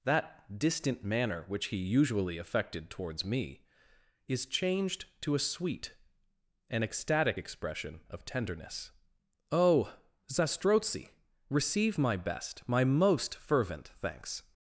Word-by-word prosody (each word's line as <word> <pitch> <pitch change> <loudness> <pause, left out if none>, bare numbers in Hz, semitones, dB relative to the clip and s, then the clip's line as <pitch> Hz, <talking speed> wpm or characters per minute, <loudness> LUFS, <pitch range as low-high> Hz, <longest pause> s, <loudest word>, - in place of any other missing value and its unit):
That 100 - 0
distant 150 -1 +1
manner 105 -5 0
which 100 +1 -2
he 105 - -3
usually 100 - +2
affected 85 -1 -3
towards 80 +3 -5
me, 110 - -3 0.6
is 130 -1 -1
changed 185 +6 0 0.2
to 150 - 0
a 145 - +3
sweet, 150 +6 -2 0.7
an 115 0 0
ecstatic 155 +8 +1
expression - - -7
of - - -13
tenderness. - - -6 0.6
Oh! 175 0 +5 0.3
Zastrozzi, 200 +9 +2 0.4
receive 150 +9 +2
my 125 -7 +3
best, 90 - -6
my 125 +1 +4
most 160 +7 +4
fervent 95 - 0
thanks." - - -7
135 Hz, 115 wpm, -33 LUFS, 105-165 Hz, 0.7 s, Oh